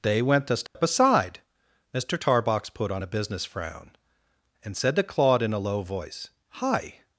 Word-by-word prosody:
They 105 0 +2
went 140 +2 +3
a 120 - +2
step 120 - -9
aside. 255 +11 +4 0.5
Mister 130 +7 -2
Tarbox 115 - +1
put 105 -3 -5
on 95 0 -4
a 95 - -7
business 105 -1 -4
frown, - - -10 0.7
and 100 -3 -9
said 130 +3 +1
to 200 - +4
Claude 130 -9 +3
in 110 -1 0
a 105 - -1
low 100 0 -3
voice, 95 -1 -9 0.3
"Hi! - - -3
115 Hz, 175 wpm, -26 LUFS, 105-135 Hz, 0.7 s, aside